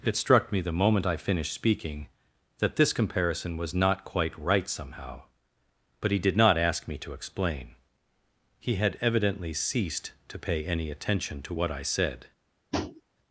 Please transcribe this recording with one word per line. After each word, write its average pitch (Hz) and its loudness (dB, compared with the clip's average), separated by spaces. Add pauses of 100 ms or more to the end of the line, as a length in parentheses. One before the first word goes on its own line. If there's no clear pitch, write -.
It 113 0
struck - 4
me 98 2
the 85 -2
moment 95 4
I 90 2
finished 82 -2
speaking 76 -2 (500)
that 101 0
this 151 4
comparison 87 0
was 82 -4
not 95 2
quite 82 -2
right 90 2
somehow; 67 -10 (760)
but 104 0
he 101 2
did 92 2
not 104 6
ask 82 0
me 76 -6
to 71 -10
explain: 71 -4 (840)
he 113 -2
had 104 0
evidently 101 0
ceased - -4 (160)
to - -10
pay 80 -2
any 82 -2
attention 76 -4
to - -6
what 85 0
I 71 -6
said. 71 -2 (1040)